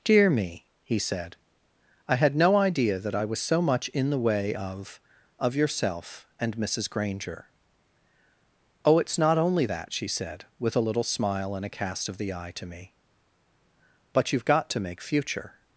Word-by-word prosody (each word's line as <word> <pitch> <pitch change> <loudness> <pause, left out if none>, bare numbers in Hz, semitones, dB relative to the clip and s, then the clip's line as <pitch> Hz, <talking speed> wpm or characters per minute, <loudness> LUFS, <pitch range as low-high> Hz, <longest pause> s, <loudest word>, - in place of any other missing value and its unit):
"Dear 205 -4 +8
me," 95 - -3
he - - -2
said, - - -4 0.7
"I - - +4
had 145 +2 +4
no 175 +5 +6
idea 145 - +3
that 100 +2 -5
I 105 - 0
was 110 +1 -3
so 165 +1 +2
much 130 -7 +1
in 135 -1 0
the 145 -2 0
way 105 -3 +1
of 95 -1 -9 0.4
of 125 +2 -1
yourself 125 - -2
and 115 -1 -3
Missus 110 -2 -1
Granger." 100 -2 -5 1.4
"Oh, 155 +2 +8
it's 165 - 0
not 160 0 +5
only 170 -3 +3
that," 85 -8 -5
she - - -3
said, - - -4
with 115 -1 -1
a 120 -2 +3
little 115 +2 0
smile 100 -3 -1
and 95 +1 -6
a - - -7
cast 95 0 -4
of 100 -3 -9
the 100 -2 -4
eye 85 -1 -9
to 90 - -9
me. 90 +2 -15 1.2
"But - - +3
you've - - -1
got - - +4
to - - -1
make 90 -2 -7
future." 145 -2 -3
110 Hz, 180 wpm, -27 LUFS, 95-145 Hz, 1.4 s, Dear